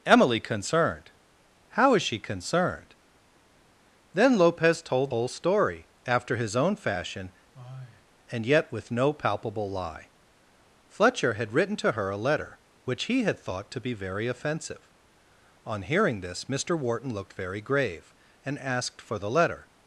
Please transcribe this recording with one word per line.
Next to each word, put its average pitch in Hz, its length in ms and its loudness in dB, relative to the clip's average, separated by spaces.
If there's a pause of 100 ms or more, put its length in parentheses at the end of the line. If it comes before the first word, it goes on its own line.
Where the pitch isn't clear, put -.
"Emily 170 340 8
concerned! 113 720 -2 (580)
How 262 240 4
is 190 80 4
she - 160 -2
concerned?" 107 800 -4 (1160)
Then 233 240 6
Lopez 165 440 4
told 139 300 -2
whole 120 180 -2
story, 143 600 0 (180)
after 123 300 0
his 110 200 -4
own 117 200 2
fashion, 95 580 -6 (960)
and 113 140 -4
yet 147 260 2
with 110 200 -8
no 131 220 2
palpable 104 560 -4
lie. 87 400 -8 (800)
Fletcher 196 460 2
had 107 200 -4
written 190 240 2
to 180 160 0
her 98 160 -2
a 101 80 -4
letter 123 420 -2 (240)
which 127 220 -4
he 247 180 0
had 156 140 0
thought 98 340 -8
to 127 80 -8
be 123 140 -6
very 98 340 -6
offensive. - 600 -8 (760)
On 104 180 -6
hearing 139 380 0
this, 90 280 -10
Mister 139 260 -2
Wharton 120 380 -4
looked 98 200 -8
very 98 280 -6
grave, 113 520 -2 (300)
and 139 140 -6
asked 127 420 -6
for 107 200 -8
the 101 100 -6
letter. 127 400 0 (180)